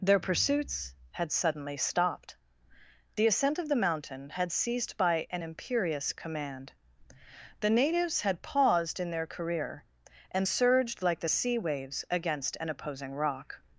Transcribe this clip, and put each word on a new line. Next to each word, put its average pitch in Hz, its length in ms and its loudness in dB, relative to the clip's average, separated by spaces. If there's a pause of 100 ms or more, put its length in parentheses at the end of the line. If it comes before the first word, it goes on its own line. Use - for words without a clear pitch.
Their 196 160 6
pursuits - 760 0 (160)
had 170 200 -2
suddenly 143 460 -2
stopped. - 580 -2 (800)
The 220 100 6
ascent 277 320 2
of 311 100 -4
the 294 60 4
mountain 156 560 0
had 180 200 -2
ceased - 460 -2
by 170 320 2
an 175 140 -4
imperious 165 720 -2
command. 143 580 -6 (880)
The 208 100 2
natives 320 520 2
had 190 200 0
paused 185 600 2
in 175 100 -2
their 165 160 -2
career, 165 560 -4 (480)
and 190 160 0
surged 247 560 2
like 175 200 2
the 160 100 0
sea 240 300 0
waves 143 520 -4
against 160 480 -2
an 165 100 -4
opposing 139 440 -6
rock. 139 480 -4 (180)